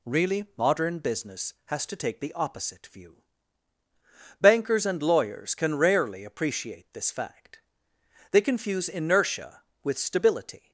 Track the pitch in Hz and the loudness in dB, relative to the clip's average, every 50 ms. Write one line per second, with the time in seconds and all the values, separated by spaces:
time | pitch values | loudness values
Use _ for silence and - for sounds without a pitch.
0 | _ 120 123 160 175 185 190 202 202 _ _ - 117 131 151 - 160 170 175 165 | _ 0 0 0 2 2 0 -4 -4 _ _ 0 2 2 4 2 0 -2 -2 -2
1 | 147 131 113 - - 104 95 92 - - _ _ _ - 147 147 - - 202 175 | -2 -4 -4 -4 -8 -12 -12 -12 -12 -12 _ _ _ -8 -6 -6 -6 -10 -8 -4
2 | - 120 151 _ 139 151 - 165 160 143 - 95 - - 95 - - - - 98 | -4 -4 -4 _ -10 -10 -4 -4 -4 -4 -4 -8 -10 -10 -10 -14 -20 -20 -20 -20
3 | 87 85 78 _ _ _ _ _ _ _ _ _ _ _ _ _ _ _ _ _ | -20 -20 -20 _ _ _ _ _ _ _ _ _ _ _ _ _ _ _ _ _
4 | _ _ _ - - - - _ - 196 220 233 220 - 226 214 - 202 185 160 | _ _ _ -20 -20 -20 -8 _ 6 8 8 6 2 0 0 0 0 -2 -2 0
5 | 147 160 170 160 120 104 104 101 101 - - - 160 156 156 139 156 180 196 190 | 2 4 4 4 4 0 -6 -10 -8 -10 -6 -2 -2 -2 2 4 4 4 4 4
6 | 143 110 95 95 101 104 _ - 160 151 127 - - 120 98 101 _ _ - 107 | 2 -2 -6 -12 -14 -14 _ -4 -4 -2 -2 -4 -8 -10 -12 -14 _ _ -12 -8
7 | - - - - 117 - - _ _ _ - - _ _ _ _ _ _ _ _ | -8 -6 -6 -6 -8 -8 -12 _ _ _ -20 -20 _ _ _ _ _ _ _ _
8 | _ _ _ _ - _ - 202 - 285 254 226 - 208 196 185 175 - 156 175 | _ _ _ _ -8 _ 2 4 4 4 -2 -2 -2 -4 -4 -4 -4 -6 -6 -6
9 | 156 160 180 196 180 - - - 71 67 - - _ _ _ _ _ 139 135 - | 0 2 4 4 4 0 -6 -8 -10 -16 -18 -20 _ _ _ _ _ -4 -4 -4
10 | - - - 180 185 226 180 113 92 - - - _ _ | -6 -4 -2 2 4 4 2 2 -8 -12 -18 -20 _ _